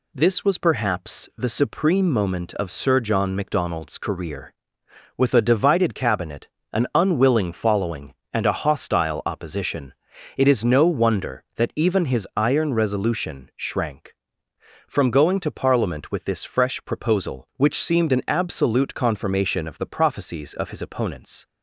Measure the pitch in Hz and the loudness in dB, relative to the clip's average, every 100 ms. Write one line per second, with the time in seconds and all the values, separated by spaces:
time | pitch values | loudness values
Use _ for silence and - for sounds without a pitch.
0 | _ 135 170 - 202 185 170 120 104 90 | _ 0 2 2 -2 2 0 2 0 -2
1 | - - - - 120 - 139 - 151 190 | -4 -8 -8 -4 -4 0 -2 0 0 2
2 | 185 120 98 90 85 - 95 - - 131 | 2 2 0 -2 -4 -6 -4 -2 0 0
3 | 107 98 95 95 98 98 87 82 78 - | 2 0 2 -2 -2 -2 -2 -4 -8 -8
4 | - 90 85 69 69 _ _ _ _ - | -6 -4 -4 -6 -12 _ _ _ _ -20
5 | _ - 123 123 110 113 131 175 175 - | _ -2 4 4 4 2 4 2 0 0
6 | 123 104 82 71 - _ _ 110 123 160 | -2 0 -4 -10 -16 _ _ -2 0 2
7 | 190 147 131 117 90 80 113 107 87 76 | 2 4 4 4 0 -2 0 2 0 -6
8 | 71 _ _ 117 104 - 147 147 - 95 | -10 _ _ 0 0 0 0 0 0 0
9 | 80 76 - 82 80 95 92 82 69 _ | 0 -2 -4 -6 -6 -4 -4 -6 -12 _
10 | _ - - - 135 120 117 131 165 139 | _ -20 -14 2 4 4 4 4 4 4
11 | 113 104 80 65 _ - 120 - 170 185 | 2 2 -2 -12 _ -4 -2 0 0 2
12 | 151 123 95 - 110 143 156 113 107 101 | 0 -2 -2 -2 0 0 0 0 0 0
13 | 110 113 - 69 67 _ - 98 80 65 | 0 -2 -6 -10 -16 _ -6 -4 -4 -8
14 | - _ _ _ _ _ _ - _ - | -20 _ _ _ _ _ _ -20 _ 0
15 | 131 135 160 190 160 - 131 123 101 78 | 4 4 4 2 -2 0 2 4 2 -2
16 | - 95 - 90 - - 127 - - 117 | -4 -4 -4 -4 -2 0 0 -2 -6 -4
17 | 120 104 87 65 - - 143 - - 170 | 0 0 -2 -10 -14 0 0 0 0 0
18 | 165 127 - 151 180 - 139 117 139 - | 2 0 0 -4 -4 0 0 2 -2 0
19 | 123 110 101 98 98 90 80 - - - | 0 0 -2 0 0 -2 -6 -8 -10 0
20 | 160 - - 80 73 - 92 90 87 - | -2 0 -8 -8 -8 -6 -6 -6 -10 -4
21 | 104 67 - - - _ | -6 -6 -6 -6 -6 _